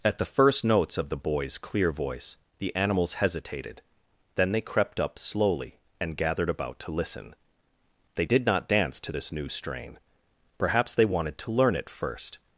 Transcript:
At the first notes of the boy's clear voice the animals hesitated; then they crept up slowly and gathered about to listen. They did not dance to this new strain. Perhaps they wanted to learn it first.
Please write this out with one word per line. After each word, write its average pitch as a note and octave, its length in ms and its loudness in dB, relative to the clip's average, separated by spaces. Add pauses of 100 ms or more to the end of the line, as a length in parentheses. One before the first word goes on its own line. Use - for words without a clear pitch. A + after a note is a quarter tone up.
At G#2 140 2
the F#2+ 80 0
first C3+ 400 4
notes G#2+ 320 4
of D2+ 120 -2
the D2 80 -2
boy's C#2 400 -2
clear F#2+ 340 0
voice C2+ 460 -6 (220)
the - 160 -4
animals F#2+ 380 2
hesitated; D#2 680 -2 (540)
then F#2+ 160 4
they A2 100 2
crept - 380 0
up D2+ 200 -2
slowly F#2+ 560 0 (240)
and E2 180 -4
gathered D#2+ 320 0
about C2 320 -6
to - 100 -8
listen. D#2 440 -4 (800)
They E2+ 100 0
did A#2+ 220 2
not G2+ 240 0
dance G2 320 2
to - 120 -6
this C#2+ 220 -6
new D2 160 -4
strain. - 500 -8 (600)
Perhaps A2+ 360 2
they A2+ 100 6
wanted E2+ 340 0
to - 140 -6
learn A#2 240 4
it C2 140 -6
first. - 480 -8 (200)